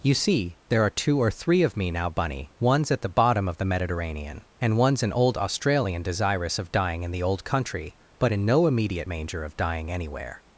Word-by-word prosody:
"You 140 0 +4
see, 105 - +1
there 115 -2 +4
are 105 - +3
two 145 +8 +1
or 115 -3 +3
three 170 - +2
of 155 -10 +1
me 95 -3 -1
now, 85 +1 -2
Bunny: 75 -4 -4
one's 135 +5 +3
at 140 - 0
the - - -4
bottom 105 +1 +3
of 85 -2 -5
the - - -3
Mediterranean, 85 -6 -4 0.2
and 115 -2 +1
one's 130 +1 +4
an 105 -4 0
old 125 0 +3
Australian 100 -3 0
desirous 90 0 -1
of 95 -5 -7
dying 85 -2 -1
in 85 - -6
the 90 0 -5
old 90 -1 -1
country, 135 +3 -3 0.2
but 125 -2 +2
in 100 -1 0
no 145 +10 +5
immediate 105 - 0
manger 80 -1 -6
of 75 0 -11
dying 85 -1 -3
anywhere. 80 -6 -8
95 Hz, 215 wpm, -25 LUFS, 85-120 Hz, 0.2 s, no